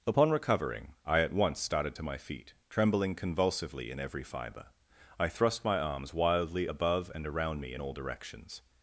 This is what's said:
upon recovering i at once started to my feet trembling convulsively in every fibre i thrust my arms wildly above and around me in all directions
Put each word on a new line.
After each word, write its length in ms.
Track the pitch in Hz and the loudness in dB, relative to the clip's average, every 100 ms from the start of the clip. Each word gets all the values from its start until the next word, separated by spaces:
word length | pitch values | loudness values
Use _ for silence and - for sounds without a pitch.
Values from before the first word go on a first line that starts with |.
| - | 2
upon 240 | 117 156 | 6 6
recovering 640 | 151 - 117 67 55 55 - | 4 2 2 2 -6 -10 -12
i 160 | - 80 | 2 4
at 100 | 82 | 4
once 280 | 92 95 73 | 4 2 0
started 360 | - 78 73 | -2 0 -2
to 100 | - | -4
my 120 | 78 67 | -6 -8
feet 360 | - 65 - _ _ | -8 -12 -12 _ _
trembling 480 | - 107 101 95 90 | 2 4 4 0 -2
convulsively 760 | 92 85 92 - 76 67 60 | -2 2 2 2 -6 -8 -8
in 80 | 67 | -6
every 240 | 67 71 | -6 -6
fibre 440 | - 67 58 52 - _ _ _ - - | -8 -8 -8 -12 -18 _ _ _ -20 -2
i 80 | 85 | -2
thrust 380 | - 117 - | 4 2 2
my 120 | 110 95 | 0 0
arms 380 | 76 69 71 | 0 -4 -6
wildly 540 | 82 85 87 82 90 85 | 2 4 4 2 -2 -4
above 440 | 73 85 90 90 | 0 2 2 -2
and 120 | 80 76 | -8 -4
around 360 | 78 80 76 | -2 -2 -4
me 100 | 65 | -6
in 100 | 64 | -6
all 140 | 69 | -6
directions 720 | 67 65 62 - 57 - - _ _ | -6 -8 -8 -12 -16 -16 -18 _ _